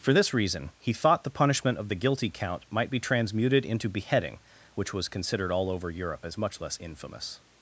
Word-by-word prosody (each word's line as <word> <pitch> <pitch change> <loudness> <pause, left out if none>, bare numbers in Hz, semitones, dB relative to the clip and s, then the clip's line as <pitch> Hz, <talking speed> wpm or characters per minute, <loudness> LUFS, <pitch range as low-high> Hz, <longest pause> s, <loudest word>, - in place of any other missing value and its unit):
For 135 - +5
this 200 +2 +6
reason, 105 -8 0
he 120 - -1
thought 155 +9 +5
the 145 - -4
punishment 135 -3 +3
of 105 -1 -7
the - - +1
guilty 130 +2 +1
count 90 0 -5
might 115 +3 0
be 125 - 0
transmuted 120 +2 +3
into 115 0 -2
beheading, - - 0 0.4
which - - -4
was - - -1
considered 95 -1 -2
all 95 +1 +1
over 90 -1 -4
Europe 85 -1 -6
as 85 -2 -9
much - - -4
less - - -4
infamous. 80 -4 -10
115 Hz, 205 wpm, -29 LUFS, 90-130 Hz, 0.4 s, this